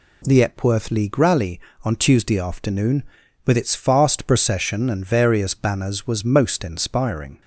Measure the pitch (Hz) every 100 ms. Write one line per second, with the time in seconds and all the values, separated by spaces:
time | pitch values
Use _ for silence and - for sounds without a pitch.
0 | _ _ 131 131 117 - 123 110 - 110
1 | 101 131 165 165 95 87 - _ 139 120
2 | - 127 - 101 90 - - 98 110 139
3 | - _ _ _ - 117 - - - 131
4 | 147 - - 123 - 95 - 104 127 95
5 | 92 117 120 110 95 - 107 98 98 101
6 | - 110 110 143 113 - 82 80 - 127
7 | 127 80 69 69